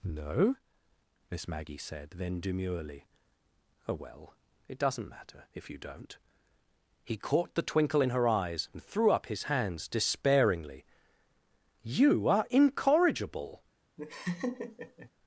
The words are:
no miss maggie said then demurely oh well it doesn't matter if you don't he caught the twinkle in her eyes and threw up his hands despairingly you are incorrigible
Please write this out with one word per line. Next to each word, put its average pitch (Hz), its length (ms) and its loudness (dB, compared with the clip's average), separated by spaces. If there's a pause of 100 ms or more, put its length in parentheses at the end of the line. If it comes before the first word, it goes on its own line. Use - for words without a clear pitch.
no 87 520 0 (720)
miss - 180 -8
maggie 76 300 -8
said 73 340 -12
then 90 300 -6
demurely 90 640 -4 (840)
oh 107 60 -4
well 73 400 -12 (340)
it 135 120 -12
doesn't 127 300 -2
matter - 440 -20
if - 160 -12
you 71 80 -12
don't 71 400 -14 (880)
he 113 140 -6
caught - 360 0
the - 80 0
twinkle 151 400 2
in 131 120 2
her 123 140 2
eyes 90 460 0
and - 100 -10
threw 214 300 2
up 120 140 2
his - 180 -6
hands 107 460 -2
despairingly 104 960 2 (960)
you 131 480 4
are 202 200 4
incorrigible 269 1120 4 (1700)